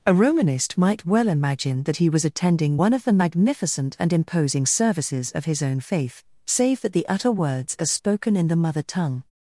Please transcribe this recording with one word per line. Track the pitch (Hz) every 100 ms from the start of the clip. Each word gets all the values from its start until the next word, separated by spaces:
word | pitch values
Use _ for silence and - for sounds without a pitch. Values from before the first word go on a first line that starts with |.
A | -
Romanist | 180 247 320 180 131 - -
might | 185 -
well | 165 220 226
imagine | 151 143 139 139 131
that | 143 147
he | 170
was | 156
attending | 151 - 180 165 151 147
one | 196
of | 254
the | 254
magnificent | 196 175 170 214 285 170 - 135 -
and | 175
imposing | 170 160 170 143 139
services | 135 - 226 165 135 131 127
of | 160
his | 165 147
own | 139 135
faith, | - 180 127 - _ -
save | - - 254 262
that | 214
the | 180 -
utter | 196 247
words | 202 151 131 131 -
are |
spoken | - - 202 208 233
in | 196 165
the | 170
mother | 165 151
tongue. | - 185 156 127 - _